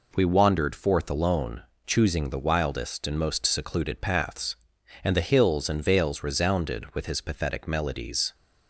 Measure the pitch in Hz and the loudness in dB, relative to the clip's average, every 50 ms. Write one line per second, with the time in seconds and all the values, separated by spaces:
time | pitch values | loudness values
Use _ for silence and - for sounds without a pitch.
0 | _ _ - 101 92 87 87 95 101 101 95 82 76 71 - - - 101 95 82 | _ _ 0 2 2 4 6 6 6 6 4 2 0 -2 -4 -2 0 2 2 2
1 | - - 73 76 82 87 90 78 65 57 57 - - _ _ _ _ - - 120 | 2 0 -2 0 2 2 2 0 -2 -4 -8 -12 -14 _ _ _ _ 0 2 4
2 | 113 98 82 82 73 67 - 67 67 78 82 87 82 73 69 64 60 - - - | 4 4 4 0 -2 -2 -4 -2 0 0 2 2 2 0 -2 -4 -6 -8 -10 -8
3 | - 73 73 78 80 78 - - - - - - 73 - - 85 78 78 - - | -6 -4 -2 -2 -2 -2 -2 -2 -2 -2 -4 -4 -6 -4 -2 -2 -2 -2 -4 -4
4 | - 104 90 85 - - - - - - - _ _ _ _ _ _ _ - - | -4 -2 0 -2 -2 -4 -8 -10 -10 -10 -10 _ _ _ _ _ _ _ -20 -4
5 | - 95 92 87 87 - 139 135 117 92 78 73 71 - 78 76 73 98 95 95 | -2 0 0 0 2 2 4 4 6 4 2 0 -2 -4 -4 -2 2 2 4 4
6 | 82 73 73 - - 73 71 76 87 92 98 92 82 69 64 57 - - - - | 2 0 -2 -4 -6 -4 -2 0 0 2 2 0 -2 -2 -6 -8 -8 -8 -8 -8
7 | - - 73 - - 78 73 - 73 71 - - - - 78 78 76 71 65 - | -6 -4 -6 -6 -6 -8 -6 -4 -4 -4 -4 -6 -6 -4 -4 -2 -2 -4 -6 -6
8 | - - - - - - - _ _ _ _ _ _ | -10 -6 -4 -4 -4 -4 -6 _ _ _ _ _ _